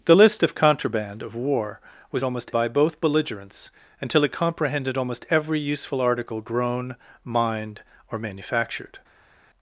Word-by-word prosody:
The 165 Hz, 0 st, +9 dB
list 210 Hz, 0 st, +8 dB
of 170 Hz, -, +3 dB
contraband 110 Hz, -9 st, +1 dB
of -, -, -10 dB
war 120 Hz, -4 st, -2 dB, 0.3 s
was 130 Hz, -, 0 dB
almost 125 Hz, -2 st, -3 dB
by 115 Hz, -1 st, +1 dB
both 150 Hz, +6 st, +1 dB
belligerents 150 Hz, -, -1 dB, 0.3 s
until 155 Hz, -1 st, +3 dB
it 145 Hz, -, +1 dB
comprehended 145 Hz, -5 st, -1 dB
almost 125 Hz, -2 st, -3 dB
every 155 Hz, -1 st, +2 dB
useful 145 Hz, -2 st, -3 dB
article 120 Hz, -3 st, 0 dB
grown, 125 Hz, +2 st, -3 dB, 0.3 s
mined, 110 Hz, -3 st, -2 dB, 0.3 s
or 110 Hz, -, -4 dB
manufactured. 110 Hz, +2 st, -4 dB
125 Hz, 135 wpm, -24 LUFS, 115-150 Hz, 0.3 s, The